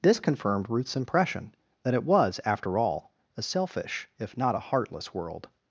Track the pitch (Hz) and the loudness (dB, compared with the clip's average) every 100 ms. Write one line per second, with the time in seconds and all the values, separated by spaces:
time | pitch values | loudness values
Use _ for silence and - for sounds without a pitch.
0 | 180 226 - 135 104 101 98 117 131 - | 6 4 2 0 2 0 0 -2 -2 -4
1 | 101 170 185 - 73 _ _ _ 127 123 | 0 2 2 -2 -12 _ _ _ 0 0
2 | 147 196 104 - 117 101 95 95 113 78 | 4 4 4 0 -2 0 0 0 0 -2
3 | - _ _ - - 185 185 - - - | -8 _ _ -12 -6 -4 -2 -4 -6 -10
4 | - _ 110 - 127 107 - 135 - 80 | -12 _ -10 -2 0 0 0 -2 -2 -8
5 | - 95 85 82 - _ _ | -8 -8 -6 -10 -14 _ _